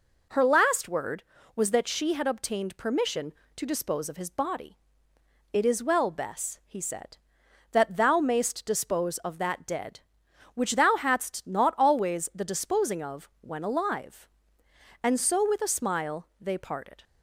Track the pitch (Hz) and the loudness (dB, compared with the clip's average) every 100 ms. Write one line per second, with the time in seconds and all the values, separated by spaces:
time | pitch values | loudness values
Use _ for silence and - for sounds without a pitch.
0 | _ _ _ 269 254 302 494 - - 175 | _ _ _ 2 6 6 6 2 -2 -4
1 | - 160 _ _ - - 208 233 226 - | -4 -8 _ _ -12 -2 2 2 0 -2
2 | 311 294 269 233 - 202 190 - 226 285 | -2 0 -2 -4 -4 -4 -6 -6 -4 -2
3 | 466 165 147 _ _ - 262 302 - 151 | -2 -4 -6 _ _ -10 -4 -4 -2 -2
4 | 156 156 180 - 339 370 - _ _ _ | -2 -8 -6 -2 -2 -2 -8 _ _ _
5 | _ _ _ _ _ 208 220 233 240 339 | _ _ _ _ _ 2 2 2 2 2
6 | 233 151 135 - - - _ 196 - - | 2 -2 -8 -6 -10 -10 _ -10 -8 -10
7 | - - _ _ _ _ _ 226 226 180 | -14 -20 _ _ _ _ _ 2 2 4
8 | 233 330 277 240 240 - - 208 - 175 | 4 4 4 2 0 -4 -4 -4 0 0
9 | 175 - 175 165 180 - - 165 - - | 0 -4 -8 -4 -4 -4 -6 -6 -6 -16
10 | _ _ _ _ - - 247 233 339 440 | _ _ _ _ -14 -4 0 4 4 4
11 | 277 254 - - - 190 269 - 269 294 | 2 0 -2 -10 -4 2 2 4 4 4
12 | 185 175 - 185 185 190 - 415 339 175 | 0 -2 -6 -6 -6 -4 0 0 0 -2
13 | 143 139 - _ - 156 180 277 403 180 | -6 -10 -16 _ -10 -6 -2 -2 -2 -4
14 | - - - _ _ _ _ _ - - | -8 -20 -20 _ _ _ _ _ -20 -2
15 | 233 254 - 359 415 415 415 - 214 170 | 0 2 2 2 2 0 0 -2 -2 -2
16 | 156 156 - _ 190 185 - 139 - - | -2 -6 -10 _ -6 -6 -4 -8 -8 -20
17 | _ _ | _ _